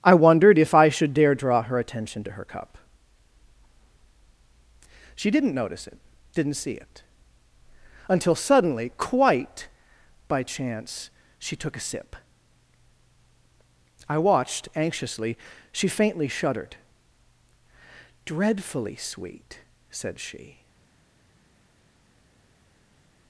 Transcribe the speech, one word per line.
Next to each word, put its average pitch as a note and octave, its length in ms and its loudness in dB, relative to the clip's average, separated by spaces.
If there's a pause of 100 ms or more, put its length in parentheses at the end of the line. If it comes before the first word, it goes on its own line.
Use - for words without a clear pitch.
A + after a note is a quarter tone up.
I F3+ 120 8
wondered E3 420 8
if D#3 160 4
I D#3 160 8
should D3 240 0
dare D3 220 4
draw B2 260 0
her A#2+ 160 -4
attention A2 460 -8
to G#2 80 -10
her G2+ 140 -12
cup. - 320 -14 (2500)
She - 140 -4
didn't C4 240 0
notice G#2 320 -6
it, - 140 -20 (340)
didn't D3 200 -2
see C3+ 200 -8
it, - 300 -18 (1040)
until F3 260 2
suddenly, D3 640 2
quite - 720 0 (600)
by C#3 140 -2
chance, A#2 680 -10 (280)
she - 180 -10
took D3 200 -10
a B2 100 -10
sip. - 280 -12 (2000)
I D3+ 80 -2
watched D#3+ 560 0
anxiously; B2+ 640 -6 (340)
she - 160 -2
faintly F3 400 -2
shuddered. A#2+ 500 -6 (1500)
"Dreadfully D#3+ 680 -4
sweet!" - 640 -14 (320)
said - 260 -10
she. - 440 -18 (2750)